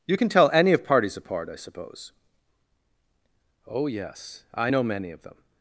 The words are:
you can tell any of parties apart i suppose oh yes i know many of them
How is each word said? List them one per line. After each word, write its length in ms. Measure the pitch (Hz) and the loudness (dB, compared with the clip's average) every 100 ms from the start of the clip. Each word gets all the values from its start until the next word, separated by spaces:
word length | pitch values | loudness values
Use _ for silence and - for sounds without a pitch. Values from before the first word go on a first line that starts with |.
you 120 | - 190 | -2 -2
can 120 | 226 | 2
tell 220 | 185 151 | 4 6
any 200 | 160 190 | 6 4
of 120 | 170 | 2
parties 320 | - 135 101 - | 4 2 2 -6
apart 340 | - 92 82 | -8 -8 -8
i 60 | 85 | -14
suppose 560 | - 90 82 - - _ _ _ _ _ _ _ _ _ _ _ _ _ _ _ - | -16 -14 -16 -16 -20 _ _ _ _ _ _ _ _ _ _ _ _ _ _ _ -10
oh 200 | 120 147 | -6 -4
yes 580 | 104 87 - - - _ | -6 -10 -14 -20 -20 _
i 160 | - 117 | -6 -2
know 160 | 135 | 0
many 280 | 120 101 92 | -2 -4 -8
of 120 | 80 | -14
them 140 | - - _ _ | -20 -20 _ _